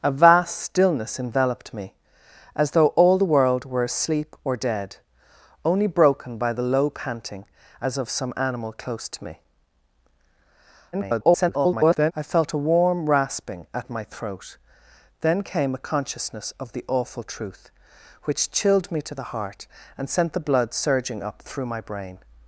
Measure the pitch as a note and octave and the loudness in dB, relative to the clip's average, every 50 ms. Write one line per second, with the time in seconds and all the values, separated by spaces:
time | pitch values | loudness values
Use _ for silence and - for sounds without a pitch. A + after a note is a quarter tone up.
0 | - D3 C3+ C3+ E3 E3+ E3+ F3 F3 - - - - - _ F3+ F#3+ F#3 E3 A#2+ | 0 -2 4 8 8 10 10 8 4 -2 -10 -12 -12 -2 _ 4 4 4 2 0
1 | A2 - - - B2 A#2+ A2+ C3+ C3 B2+ A#2+ - - - - G#2+ F#2+ F#2+ _ _ | -4 -6 -6 -6 -6 -2 0 0 2 2 0 -4 -8 -12 -10 -10 -10 -10 _ _
2 | _ _ _ _ _ - - - - - _ - D3+ C#3+ - E3 D#3 C#3+ - - | _ _ _ _ _ -20 -20 -20 -20 -10 _ -2 -2 2 4 4 4 4 6 6
3 | F3+ F3+ F#3 F#3 G3 F3 D#3 C#3 C3 B2+ B2+ B2+ B2+ C3+ B2+ B2+ B2 A#2+ - - | 6 6 6 4 2 4 4 4 4 4 2 0 -2 -4 -2 -2 -2 -2 -2 -4
4 | - - D#3+ D3+ D3+ _ - _ _ C#3 B2+ A#2 - B2 A2 G#2 G2 F#2+ - - | -2 -2 -2 -2 -2 _ -14 _ _ -4 -4 -2 -2 -2 -2 -2 -4 -8 -12 -20
5 | _ _ _ _ _ _ _ _ - _ _ _ _ D#3+ F3+ G3 G#3 G3+ D#3+ F3 | _ _ _ _ _ _ _ _ -20 _ _ _ _ 0 2 2 0 0 4 6
6 | D#3+ C#3+ C#3 - - B2+ A#2+ G#2+ A#2+ A#2+ A#2 A#2 B2 B2 C3 C3+ C#3+ D3 - - | 6 6 6 4 -6 -12 -6 -4 -2 -2 -2 -2 -2 0 2 2 2 0 -2 -6
7 | - C#3 A#2 A#2 - - G#2 F#2+ G2+ _ _ _ _ - - - A#2+ C3 B2 C#3 | -8 -8 -8 -8 -10 -12 -14 -14 -16 _ _ _ _ -20 -12 -6 -6 -4 -2 -4
8 | B2 - - - C3+ B2+ - - C3+ C3 B2 A#2+ A2+ A2 G#2+ - - C3 A#2 A2 | -6 -4 -4 -6 -6 -6 -4 -4 -4 -4 -4 -6 -8 -8 -10 -10 -8 -8 -8 -8
9 | - - - - G#2 F2 D#2+ _ _ _ _ _ _ _ _ _ _ _ _ _ | -8 -12 -12 -12 -12 -14 -14 _ _ _ _ _ _ _ _ _ _ _ _ _
10 | _ _ _ _ _ _ _ _ _ _ _ _ _ _ - - _ _ - D4 | _ _ _ _ _ _ _ _ _ _ _ _ _ _ -20 -20 _ _ -6 -6
11 | D4+ G3 A#2 A2 - - F3 - F#3 F3 - D3 C#3 F3+ F3+ A3+ D#3 D#3+ F3 - | -2 -2 -4 2 4 4 4 4 2 0 0 2 2 2 2 4 4 4 4 4
12 | D3+ D#3+ - D#3 D3 - - E3+ D#3 - - D3 C#3+ D#3 E3 E3+ F3 F3+ F3+ F3+ | 0 0 0 -4 -8 0 0 0 0 2 -2 -2 0 2 2 4 4 2 2 0
13 | D#3+ D3+ D3 C#3 C3+ B2+ - - _ - G2+ F2 D#2+ _ - B2+ - - A#2+ A2+ | 2 2 2 2 2 0 -6 -10 _ -10 -10 -10 -12 _ -8 -8 -8 -6 -8 -8
14 | G#2+ _ - - A#2 G#2+ G2 F#2 - - - _ _ _ _ _ _ - - _ | -8 _ -10 -8 -6 -6 -6 -8 -12 -18 -20 _ _ _ _ _ _ -20 -20 _
15 | _ _ _ _ - D#3+ E3+ G3 G3 - - F3 C#3+ C3+ C3 C3 - - D#3+ C#3+ | _ _ _ _ 0 0 0 0 -2 -4 -2 -2 0 0 -2 -4 -6 -2 -2 -2
16 | C#3 - - - - - - G#2+ - - - - C3 A#2 - C3 - - C3+ B2+ | -2 -4 -8 -8 -10 -10 -10 -10 -10 -12 -12 -12 -14 -10 -10 -10 -4 -2 -2 -2
17 | A#2+ - - B2 A2+ - - - A2+ G2 - - _ - _ _ _ _ - - | -2 -2 -8 -10 -10 -10 -8 -8 -8 -10 -10 -14 _ -20 _ _ _ _ -20 -20
18 | - - - _ - - C#3+ - - - - - - G3+ G3 G3 F3 - E3+ D#3 | -20 -20 -20 _ -4 -4 -2 -2 -4 -4 -4 0 2 4 4 4 2 -2 -6 -6
19 | - - C#3+ C3+ B2 - - A2+ G#2 G2 - - - _ - - - - - - | -6 -6 -10 -10 -10 -8 -6 -6 -6 -6 -8 -14 -20 _ -20 -20 -20 -20 -10 -8
20 | C3+ - - - E3+ D#3+ - F#3 D3+ D3+ C#3 B2+ A#2+ A2 - - - D#3 C3+ C3 | -8 -2 0 0 0 2 0 -4 0 2 2 2 2 0 -4 -4 0 0 0 0
21 | A#2+ - A#2 G#2 F2 G#2 - - - - - C#3+ C3 A#2+ A#2 A2+ G#2+ - G#2 G2+ | 0 -4 -6 -6 -6 -8 -10 -10 -18 -12 -8 -6 -6 -6 -6 -8 -8 -8 -8 -8
22 | G2 F#2 F#2 F#2+ - - - - - | -8 -10 -12 -16 -20 -20 -20 -20 -20